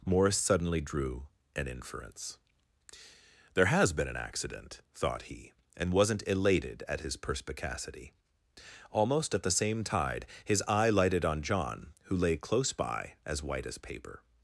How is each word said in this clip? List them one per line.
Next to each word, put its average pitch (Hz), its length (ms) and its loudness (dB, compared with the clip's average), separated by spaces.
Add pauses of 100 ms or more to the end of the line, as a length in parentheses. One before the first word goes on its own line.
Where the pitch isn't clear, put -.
Morris 95 320 6
suddenly 85 440 2
drew 67 460 -6 (280)
an 69 120 -2
inference. - 720 -12 (1120)
'There 92 120 6
has 135 280 4
been 73 140 -2
an 62 100 -6
accident' - 640 -10 (120)
thought 62 300 -4
he, - 300 -16 (220)
and 87 180 -2
wasn't 104 340 4
elated 95 600 2
at 73 140 -4
his - 160 -6
perspicacity. - 960 -8 (760)
Almost 127 440 0
at 104 100 0
the 92 80 2
same 110 320 0
tide 67 420 -2 (180)
his 101 240 2
eye 107 220 4
lighted 92 360 4
on 78 160 0
John, 73 520 -4 (100)
who 95 120 -2
lay 87 220 2
close - 360 0
by 57 420 -4 (100)
as 73 180 -4
white 67 220 -4
as - 120 -8
paper. - 460 -14 (200)